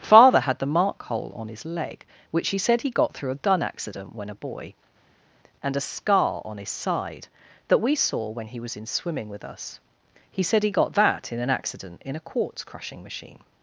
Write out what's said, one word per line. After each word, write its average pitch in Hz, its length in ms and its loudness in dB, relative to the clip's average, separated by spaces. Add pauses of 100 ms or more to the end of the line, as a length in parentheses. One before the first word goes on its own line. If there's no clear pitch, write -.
Father 220 400 10
had 131 180 -2
the 139 60 -2
mark 170 380 0
hole 117 320 -6
on 113 120 -6
his 107 180 -12
leg, 160 380 -6 (280)
which 165 180 0
he 196 100 0
said 233 220 2
he 269 100 -2
got 139 220 2
through 131 180 -4
a 139 80 -4
gun 190 220 2
accident 101 540 -6
when 104 140 -6
a 101 60 -8
boy, 107 400 -10 (880)
and 139 120 -2
a 139 120 -2
scar 151 560 2
on 104 140 -8
his 101 120 -10
side, 95 580 -4 (420)
that 170 100 6
we 269 160 2
saw 110 340 -2
when 113 180 -6
he 117 120 -10
was 117 160 -8
in 110 100 -8
swimming 127 440 -4
with 104 140 -10
us; - 360 -14 (500)
he 185 140 -2
said 208 180 2
he 208 100 0
got 151 220 2
that 185 380 2
in 117 80 -4
an 127 100 -2
accident - 540 -6
in 135 120 -6
a 156 100 -10
quartz - 360 -4
crushing - 400 -12
machine. - 380 -14 (220)